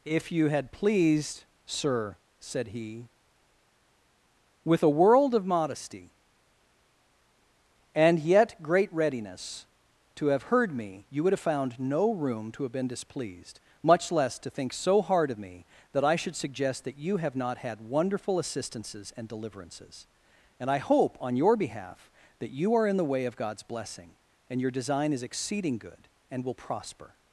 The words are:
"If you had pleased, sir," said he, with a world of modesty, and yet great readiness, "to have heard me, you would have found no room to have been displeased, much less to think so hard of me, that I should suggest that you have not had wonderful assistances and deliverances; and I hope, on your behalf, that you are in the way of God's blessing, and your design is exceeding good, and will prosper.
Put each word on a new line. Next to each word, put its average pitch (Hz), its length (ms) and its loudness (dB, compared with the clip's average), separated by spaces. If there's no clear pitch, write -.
"If 156 260 -2
you 160 160 4
had 143 240 0
pleased, 165 720 2
sir," 117 520 -2
said 120 300 -6
he, 113 400 -10
with 165 200 4
a 156 60 8
world 233 440 6
of 196 120 0
modesty, 143 680 -4
and 165 260 6
yet 185 420 4
great 185 300 2
readiness, 131 760 -4
"to 151 120 -4
have 139 280 2
heard 240 180 4
me, 101 380 -10
you 143 140 -2
would 190 80 4
have 175 220 0
found 135 260 -2
no 151 320 0
room 120 400 -4
to - 100 -8
have 131 80 -4
been 131 160 -4
displeased, 113 760 -10
much 170 300 6
less 139 260 0
to - 120 -10
think 131 220 -6
so 196 300 2
hard 165 300 2
of 117 80 -6
me, 92 280 -14
that 139 120 2
I 160 120 4
should 170 180 -6
suggest 135 480 -4
that 131 140 -10
you 175 200 -2
have 160 180 -4
not 123 240 -4
had 110 300 -10
wonderful 185 480 0
assistances 120 760 -8
and 110 140 -10
deliverances; 101 800 -14
and 123 100 -2
I 139 100 2
hope, 175 420 2
on 123 160 -2
your 185 180 6
behalf, 107 560 -8
that 120 100 -8
you 170 240 0
are 226 140 2
in 196 100 0
the 180 80 0
way 135 180 -2
of 120 140 -6
God's 107 260 -8
blessing, 98 540 -12
and 127 100 -4
your 127 120 0
design 139 400 -2
is 123 100 -4
exceeding 165 560 -4
good, 87 300 -16
and 127 120 -6
will 127 120 -4
prosper. - 600 -12